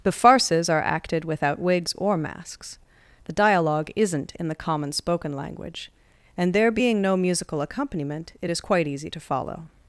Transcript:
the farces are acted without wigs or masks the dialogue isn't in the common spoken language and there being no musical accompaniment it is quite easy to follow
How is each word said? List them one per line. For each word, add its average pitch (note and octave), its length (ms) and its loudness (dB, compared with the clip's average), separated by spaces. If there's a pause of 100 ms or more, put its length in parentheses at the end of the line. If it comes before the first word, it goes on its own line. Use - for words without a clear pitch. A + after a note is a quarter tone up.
the F#3+ 80 2
farces F3 580 6
are D#3 120 4
acted E3 440 -2
without D3+ 340 -2
wigs F3 380 0
or G3 200 0
masks - 600 -8 (480)
the E3 80 -10
dialogue D#3+ 640 4
isn't F3 440 0
in E3+ 80 -4
the D#3+ 80 -4
common D3 380 -4
spoken E3+ 420 -4
language - 560 -12 (460)
and F3+ 160 2
there A3 180 4
being A3+ 300 2
no F#3+ 160 2
musical F3+ 440 0
accompaniment D#3 800 -6
it F3 80 -4
is E3+ 120 -4
quite F3 280 2
easy C#3+ 220 -6
to - 100 -12
follow D#3 500 -6 (200)